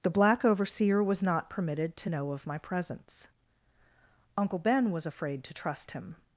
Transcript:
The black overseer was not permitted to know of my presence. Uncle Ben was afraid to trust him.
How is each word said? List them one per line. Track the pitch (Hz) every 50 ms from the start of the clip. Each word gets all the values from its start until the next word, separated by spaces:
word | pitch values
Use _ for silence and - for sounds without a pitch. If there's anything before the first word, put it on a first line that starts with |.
| -
The | 185
black | 165 202 202 208 233 240 -
overseer | 233 208 185 196 - - - 214 202 196 202 208
was | 196 196 190
not | 196 185 170 160 - -
permitted | - - 180 160 143 151 160 165 -
to | - -
know | 196 165 147 143 143
of | 143 143 -
my | 156 147 151
presence. | - - 190 180 175 - - - - - - - - - _ _ _ _ _ _ _ _ _ _ _ _ _ _ _ _ _ _ _ _ _
Uncle | - 202 190 196 175
Ben | 160 220 254 269 247 214
was | 175 165 160
afraid | 160 - - 165 147 143 135 131
to | - -
trust | - - 165 147 - - -
him. | - 135 185 175 160 - _ _ _